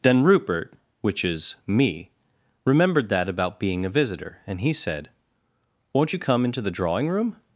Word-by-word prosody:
Then 130 0 +6
Rupert 165 - +3 0.3
which - - -1
is 80 -3 -1
me 125 +7 +1 0.5
remembered 150 - +4
that 95 -2 +1
about 95 +1 -3
being 95 -2 -2
a 95 - -2
visitor, 120 - -1
and 95 -2 -7
he 150 +8 +1
said: 85 - -4 0.8
'Won't 150 +6 +2
you 185 - -3
come 125 -6 +2
into 125 +1 -1
the 100 -4 -3
drawing 90 - -1
room?' 215 +4 -1
120 Hz, 165 wpm, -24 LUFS, 90-150 Hz, 0.8 s, Then